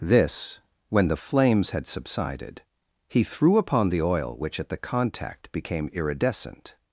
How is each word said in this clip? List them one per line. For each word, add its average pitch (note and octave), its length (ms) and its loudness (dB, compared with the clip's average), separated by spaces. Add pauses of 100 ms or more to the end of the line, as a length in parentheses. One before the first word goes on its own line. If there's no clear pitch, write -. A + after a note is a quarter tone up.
This, E2+ 580 2 (300)
when G2 200 4
the D#2 120 0
flames B2+ 480 2
had D#2 160 -4
subsided, - 760 -8 (460)
he A#2 160 2
threw F3+ 320 4
upon A#2+ 320 2
the E2+ 120 2
oil D#2 360 0
which D2+ 200 -4
at D#2+ 120 -6
the - 80 -6
contact - 760 -6
became D#2 380 -4
iridescent. D2 880 -4 (180)